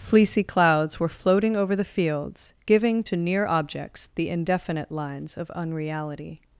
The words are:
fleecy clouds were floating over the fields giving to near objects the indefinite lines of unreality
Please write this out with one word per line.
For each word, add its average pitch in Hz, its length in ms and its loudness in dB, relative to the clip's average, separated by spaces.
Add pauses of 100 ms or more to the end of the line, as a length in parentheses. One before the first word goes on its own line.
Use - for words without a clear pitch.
fleecy 214 420 4
clouds 156 560 2
were 165 80 0
floating 202 480 2
over 196 180 0
the 196 120 -2
fields 151 640 -4 (140)
giving 226 380 4
to 185 160 -4
near 185 280 0
objects - 680 -4
the 165 140 -2
indefinite 170 640 -2
lines 147 440 -8
of 170 160 -8
unreality 156 880 -8 (220)